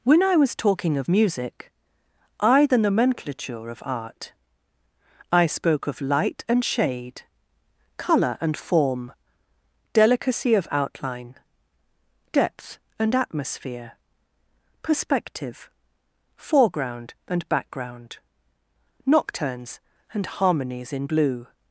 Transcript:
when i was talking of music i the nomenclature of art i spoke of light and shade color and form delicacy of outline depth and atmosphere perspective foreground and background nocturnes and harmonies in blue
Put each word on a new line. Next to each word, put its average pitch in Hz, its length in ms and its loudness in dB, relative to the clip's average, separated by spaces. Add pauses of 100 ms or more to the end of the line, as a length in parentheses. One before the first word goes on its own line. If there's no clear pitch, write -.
when 320 200 6
i 381 120 4
was 294 200 4
talking 175 420 0
of 139 140 -2
music 175 640 0 (640)
i 269 280 4
the 262 100 2
nomenclature 202 920 0
of 117 160 -10
art 117 460 -8 (1000)
i 175 120 4
spoke 156 440 -2
of - 120 -8
light 143 460 -2
and 240 160 0
shade 127 600 -4 (760)
color 180 420 0
and 156 180 -2
form 131 540 0 (840)
delicacy 233 600 2
of 196 160 0
outline 127 640 -6 (960)
depth - 480 -2 (180)
and 220 160 0
atmosphere 135 840 -6 (840)
perspective - 880 -4 (680)
foreground 135 800 0 (120)
and 175 220 -4
background 123 680 -6 (880)
nocturnes 131 760 -2 (340)
and 202 120 -2
harmonies 131 680 -2
in 139 140 -4
blue 139 420 0 (240)